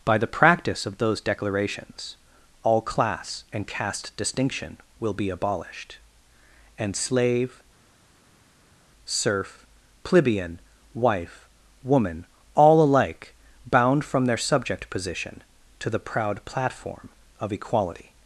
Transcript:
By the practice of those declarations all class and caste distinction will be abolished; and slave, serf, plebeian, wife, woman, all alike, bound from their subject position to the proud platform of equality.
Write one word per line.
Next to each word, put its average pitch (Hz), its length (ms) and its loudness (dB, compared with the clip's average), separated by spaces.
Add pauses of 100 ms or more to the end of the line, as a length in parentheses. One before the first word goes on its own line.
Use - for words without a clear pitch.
By 110 140 4
the 110 100 0
practice - 580 4
of 98 120 -8
those 110 240 0
declarations - 960 -4 (460)
all 113 180 4
class - 680 -4
and 107 140 -6
caste - 520 -8
distinction - 600 -4 (220)
will 107 140 -2
be 101 160 -2
abolished; 92 720 -6 (760)
and 101 200 -4
slave, 123 680 0 (1400)
serf, - 600 -4 (360)
plebeian, 104 580 2 (360)
wife, 107 520 -2 (360)
woman, 101 420 2 (300)
all 156 260 8
alike, 131 540 2 (320)
bound 131 360 4
from 131 220 0
their 117 120 2
subject - 520 -2
position 92 540 -8 (340)
to 113 140 -4
the 107 80 -2
proud 104 440 -4
platform - 680 -6 (300)
of 104 120 -4
equality. 98 640 -2 (120)